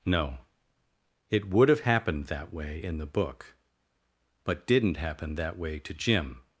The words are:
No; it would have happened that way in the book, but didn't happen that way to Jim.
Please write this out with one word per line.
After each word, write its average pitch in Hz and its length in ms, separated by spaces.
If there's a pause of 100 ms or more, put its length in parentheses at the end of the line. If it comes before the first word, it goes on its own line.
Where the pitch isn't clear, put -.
No; 76 340 (880)
it 101 200
would 117 200
have 147 120
happened 95 440
that 73 280
way 78 300
in 87 140
the 78 80
book, 73 500 (880)
but 90 240
didn't 113 300
happen 78 380
that 82 220
way 78 220
to - 140
Jim. 78 480 (180)